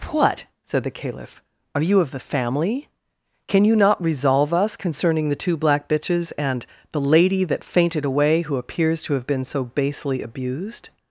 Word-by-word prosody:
"What," 310 Hz, -1 st, +1 dB, 0.2 s
said -, -, -2 dB
the -, -, -4 dB
caliph, -, -, -10 dB, 0.3 s
"are 145 Hz, -, +1 dB
you 195 Hz, +5 st, +4 dB
of 165 Hz, -8 st, 0 dB
the 135 Hz, -, -7 dB
family? 145 Hz, -, -2 dB, 0.6 s
Can 200 Hz, 0 st, +4 dB
you 225 Hz, +1 st, +5 dB
not 205 Hz, -2 st, +4 dB
resolve 145 Hz, -2 st, +2 dB
us 210 Hz, +6 st, +1 dB
concerning 160 Hz, -3 st, 0 dB
the 145 Hz, -, 0 dB
two 175 Hz, +2 st, -1 dB
black 145 Hz, -1 st, +1 dB
bitches 170 Hz, +2 st, 0 dB
and 135 Hz, -4 st, -2 dB, 0.3 s
the 150 Hz, -, -1 dB
lady 175 Hz, +7 st, +4 dB
that 175 Hz, -, -2 dB
fainted 170 Hz, -4 st, +1 dB
away, 145 Hz, +4 st, +3 dB
who 150 Hz, -3 st, -3 dB
appears 160 Hz, +5 st, -1 dB
to 150 Hz, -, -2 dB
have 130 Hz, -3 st, -2 dB
been 135 Hz, -2 st, -1 dB
so 135 Hz, +1 st, -3 dB
basely 135 Hz, +1 st, -2 dB
abused?" 130 Hz, -, -7 dB
155 Hz, 180 wpm, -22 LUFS, 140-175 Hz, 0.6 s, you